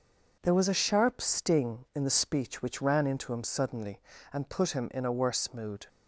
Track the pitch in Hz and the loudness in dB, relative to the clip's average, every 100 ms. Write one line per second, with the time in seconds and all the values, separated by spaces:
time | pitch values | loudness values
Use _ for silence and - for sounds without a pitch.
0 | _ _ _ _ 175 180 190 190 - 208 | _ _ _ _ 2 4 2 0 2 4
1 | 240 - - - - 156 120 113 - 151 | 4 0 -4 -2 4 2 2 -6 -8 -2
2 | 139 - - 147 117 - 123 - 139 147 | 0 0 0 -2 -2 -6 -6 -2 2 2
3 | 143 135 - 120 117 - 131 120 104 98 | 2 -2 -4 -6 -4 -2 -2 -2 -8 -10
4 | _ - - 147 139 - 185 139 120 131 | _ -20 -8 -8 -6 -2 0 0 -4 -2
5 | 127 123 127 - - 120 107 101 - _ | -2 0 0 0 -6 -6 -8 -8 -12 _